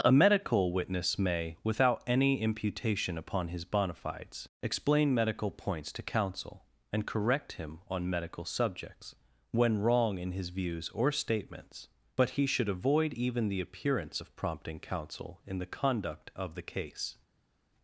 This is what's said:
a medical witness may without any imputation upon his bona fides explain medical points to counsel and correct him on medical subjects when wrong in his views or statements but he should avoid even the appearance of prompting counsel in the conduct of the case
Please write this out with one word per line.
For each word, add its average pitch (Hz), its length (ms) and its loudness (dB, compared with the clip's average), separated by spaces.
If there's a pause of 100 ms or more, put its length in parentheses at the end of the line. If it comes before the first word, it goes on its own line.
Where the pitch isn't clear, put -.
a 127 80 8
medical 135 600 6
witness 90 460 0
may 85 440 0
without 110 440 2
any 131 340 2
imputation 107 760 -2
upon 87 300 -2
his 85 160 -6
bona 98 280 0
fides - 560 -10 (140)
explain 147 500 2
medical 110 380 0
points 85 400 -4
to - 100 -8
counsel - 640 -4 (260)
and 107 140 0
correct 117 460 0
him 80 360 -8
on 90 220 -2
medical 85 340 -4
subjects - 720 -4 (360)
when 113 260 4
wrong 113 400 4
in 90 140 -4
his 92 180 -4
views 87 400 -2
or 127 220 0
statements - 760 -4 (280)
but 127 160 4
he 143 160 2
should 113 220 0
avoid 139 440 2
even 120 380 0
the 98 100 0
appearance 92 640 -2
of - 180 -12
prompting 80 440 -4
counsel 85 640 -6
in 98 100 -4
the 90 100 -2
conduct 101 680 -2
of 92 180 -4
the 87 100 -8
case - 540 -8 (680)